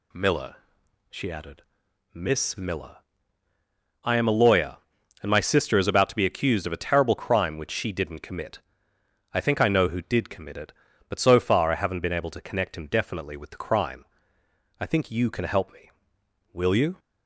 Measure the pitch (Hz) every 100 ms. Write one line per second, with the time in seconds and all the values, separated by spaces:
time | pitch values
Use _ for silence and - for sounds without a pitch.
0 | _ 90 98 80 65 - _ _ _ _
1 | _ - 95 80 - 73 _ _ _ _
2 | _ 82 95 135 - - 90 80 65 -
3 | _ _ _ _ _ _ _ _ _ _
4 | 120 120 117 107 120 98 71 - _ _
5 | _ _ 104 104 - 147 - 104 95 98
6 | 98 - 95 - 139 110 87 82 - 139
7 | 127 123 - 113 85 78 78 - 113 92
8 | 82 80 - 87 - - _ _ _ _
9 | _ _ _ - 143 143 117 98 90 90
10 | - 120 101 - 76 71 78 _ _ _
11 | _ - 131 123 - 98 82 80 95 92
12 | 85 87 80 - - 95 92 - 76 113
13 | - 85 73 73 73 - - 110 78 65
14 | _ _ _ _ _ _ _ _ 107 160
15 | - 113 120 - 85 98 - - - _
16 | _ _ _ _ _ 85 92 101 156 185
17 | _ _